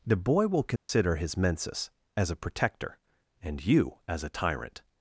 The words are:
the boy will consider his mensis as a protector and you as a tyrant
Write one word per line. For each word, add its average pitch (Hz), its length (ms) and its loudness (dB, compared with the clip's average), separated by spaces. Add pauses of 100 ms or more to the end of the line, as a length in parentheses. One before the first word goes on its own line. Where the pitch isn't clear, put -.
the 113 100 4
boy 135 320 2
will 175 160 2
consider 90 540 0
his 80 200 -4
mensis - 540 -2 (260)
as 92 140 0
a 82 40 -2
protector - 640 -4 (460)
and 73 220 -8
you 113 420 2
as 82 160 -4
a 73 60 -6
tyrant 69 540 -6 (180)